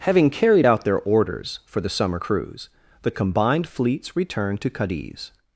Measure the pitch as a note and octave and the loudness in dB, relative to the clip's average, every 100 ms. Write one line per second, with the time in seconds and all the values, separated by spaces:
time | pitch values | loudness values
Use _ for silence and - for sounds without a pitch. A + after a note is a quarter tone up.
0 | - F#3 D3 - A3+ G3+ B2+ A2 G#2 G2 | 2 4 4 2 4 6 6 4 2 -2
1 | G2+ G#2+ G2+ B1 - - _ A2 F2 - | 2 2 2 -4 -12 -16 _ -6 -4 -2
2 | G2 E2+ - G2 - - - _ _ _ | -2 -2 -2 -4 -4 -12 -20 _ _ _
3 | A#2+ - G2 F2+ A2 D#3 E3 - A#2+ C3+ | -6 -2 0 2 2 0 -4 -2 -2 -2
4 | - E3+ F#3 - G2+ G2+ C3+ - G2+ D#2+ | -6 -6 -4 -4 -4 -4 -6 -4 -4 -4
5 | B1+ G1+ - _ _ | -8 -14 -18 _ _